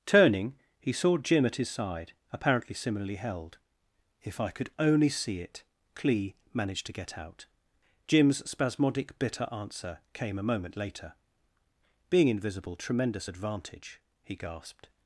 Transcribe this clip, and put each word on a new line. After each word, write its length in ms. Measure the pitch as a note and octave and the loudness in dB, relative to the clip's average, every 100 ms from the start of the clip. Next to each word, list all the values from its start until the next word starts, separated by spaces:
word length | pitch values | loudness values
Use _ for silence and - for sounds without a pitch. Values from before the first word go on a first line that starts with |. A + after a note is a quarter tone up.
Turning, 500 | - G3+ E3+ G2 A2+ - _ _ | 8 8 8 6 -2 -8 _ _
he 120 | C3+ | -4
saw 260 | A#2+ F3+ F3 | 0 2 2
Jim 280 | - E3 | 4 4
at 120 | A#2+ - | 4 0
his 120 | A#2+ | -6
side, 440 | - G2+ E2 E2+ _ _ | -4 -6 -6 -10 _ _
apparently 400 | - D3 B2 - | -2 2 2 -2
similarly 400 | G2 B2 G#2 G2 | -8 -4 -4 -6
held. 420 | G2 A#2 F2+ E2 - _ _ _ _ _ _ | -6 -6 -8 -10 -18 _ _ _ _ _ _
"If 160 | - - | -12 -6
I 100 | G2+ | -6
could 200 | - B2+ - | -6 -10 0
only 300 | D#3 D#3 D3 | 4 6 4
see 320 | - - F#2 | 2 -6 -6
it!" 220 | F2 - _ _ _ | -8 -16 _ _ _
Clee 400 | - D3 A2 G2 _ _ | -2 0 0 -2 _ _
managed 340 | A#2+ G2 F#2+ - | -4 -4 -6 -10
to 60 | |
get 240 | - F2 - | -10 -10 -12
out. 300 | D#2+ - - _ _ _ _ _ - | -14 -16 -20 _ _ _ _ _ 2
Jim's 420 | D#3 C#3+ C#3 - | 6 6 4 -6
spasmodic, 720 | - C3 - C#3 C3+ - - | -2 -2 0 0 0 -8 -4
bitter 280 | A#2+ - - | -4 -4 -6
answer 480 | A2 G#2 - F2+ E2 _ | -6 -10 -10 -10 -12 _
came 260 | - A#2 G2 | -8 -6 -2
a 40 | |
moment 340 | G#2+ A2+ F2 G2+ | -2 -2 -4 -6
later. 360 | G#2 - D#2 _ _ _ _ _ _ _ _ _ _ | -8 -8 -16 _ _ _ _ _ _ _ _ _ _
"Being 200 | F3+ C#3+ | 4 4
invisible 460 | G#2+ G#2 F#2+ F2 | 4 -2 -6 -10
tremendous 540 | F2 - A#2+ B2+ G#2 - | -10 -2 0 0 -2 -8
advantage!" 720 | F2+ G#2+ G#2 - F#2+ - - _ _ | -8 -6 -6 -10 -16 -18 -20 _ _
he 120 | - | -12
gasped. 540 | G2 E2+ E2 - - - _ | -10 -8 -10 -14 -20 -20 _